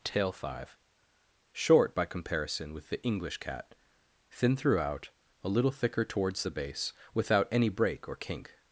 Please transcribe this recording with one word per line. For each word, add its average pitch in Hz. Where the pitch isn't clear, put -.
TAIL 98
five -
Short -
by 87
comparison 78
with 78
the 85
English 95
cat, -
thin 127
throughout, 80
a 95
little 120
thicker 117
towards 95
the 92
base, 71
without 107
any 117
break 95
or 69
kink. -